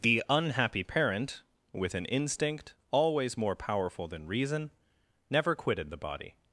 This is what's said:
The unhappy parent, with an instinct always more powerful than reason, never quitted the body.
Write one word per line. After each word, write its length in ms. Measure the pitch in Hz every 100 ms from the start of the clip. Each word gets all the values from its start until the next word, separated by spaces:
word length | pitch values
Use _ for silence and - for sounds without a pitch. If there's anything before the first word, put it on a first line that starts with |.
The 220 | 117 113 -
unhappy 540 | 147 165 131 117 101
parent, 600 | 90 - 135 98 139 - _ _ _
with 200 | - 92
an 120 | 95
instinct 680 | 85 131 147 - 151 151 - _ _
always 480 | 135 160 151 127 120
more 180 | 107
powerful 520 | 110 - 104 92 - 85
than 180 | 80
reason, 460 | 78 117 139 151 151 _ _ _ _ _ _
never 260 | 143 160
quitted 380 | 160 - 98 76
the 60 | 76
body. 380 | 76 71 71 _ _